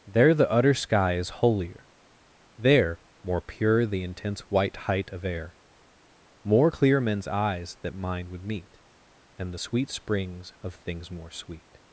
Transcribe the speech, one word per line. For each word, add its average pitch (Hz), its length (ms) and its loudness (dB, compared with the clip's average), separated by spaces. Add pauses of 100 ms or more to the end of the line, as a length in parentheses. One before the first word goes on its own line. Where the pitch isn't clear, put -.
There 117 260 6
the 151 180 4
utter 123 220 4
sky 95 420 2
is 90 140 -4
holier, 98 580 -2 (680)
there 107 420 2 (240)
More 90 180 -2
pure 113 440 0
the 98 180 -4
intense 101 460 -8
white 98 260 2
height - 360 -4
of 92 120 -10
air, 87 340 -6 (840)
More 120 280 4
clear 139 320 4
men's 104 260 -2
eyes 98 540 -4
that 87 140 -8
mine 90 360 -6
would 90 140 -10
meet, - 360 -10 (560)
And 92 160 -6
the 90 60 -10
sweet 123 360 -4
springs 90 640 -6 (100)
of 92 120 -8
things 85 360 -10
more 85 200 -12
sweet. - 480 -16 (140)